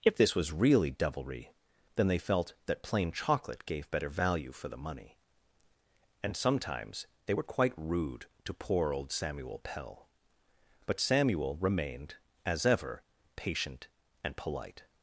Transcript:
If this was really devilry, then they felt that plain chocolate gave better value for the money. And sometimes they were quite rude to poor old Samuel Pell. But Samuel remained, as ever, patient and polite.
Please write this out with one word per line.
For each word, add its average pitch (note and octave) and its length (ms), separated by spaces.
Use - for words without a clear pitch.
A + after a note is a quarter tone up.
If - 120
this - 180
was D#2+ 180
really G2 380
devilry, C2+ 600
then G#2 120
they F2+ 100
felt F2+ 360
that - 180
plain F2 280
chocolate - 540
gave D2+ 260
better D2 180
value D#2 420
for - 160
the C2+ 100
money. C#2+ 400
And G2+ 120
sometimes B1+ 720
they G2+ 80
were G#2 100
quite - 340
rude D#2 500
to - 80
poor E2+ 400
old C#2 180
Samuel C#2+ 520
Pell. - 440
But - 140
Samuel F2+ 600
remained, E2+ 540
as E2+ 180
ever, C2+ 380
patient - 540
and - 140
polite. D2 460